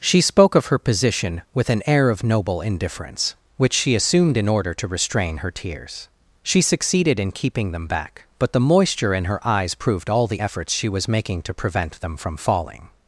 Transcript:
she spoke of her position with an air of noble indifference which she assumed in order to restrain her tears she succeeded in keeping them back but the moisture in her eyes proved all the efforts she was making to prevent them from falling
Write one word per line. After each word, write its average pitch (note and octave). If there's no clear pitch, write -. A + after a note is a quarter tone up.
she -
spoke G3
of D3+
her C3
position G2+
with B2
an A2
air C#3+
of A2
noble G2+
indifference -
which B2+
she -
assumed D#3+
in G#2
order F#2+
to -
restrain F2
her F2
tears -
she -
succeeded E3+
in G2
keeping A2+
them E2
back D#2
but B2
the B2+
moisture E3
in F#2
her G2+
eyes G2
proved G2+
all A#2
the G#2
efforts G2
she -
was F#2+
making G#2+
to F#2
prevent F2
them E2
from D#2+
falling E2+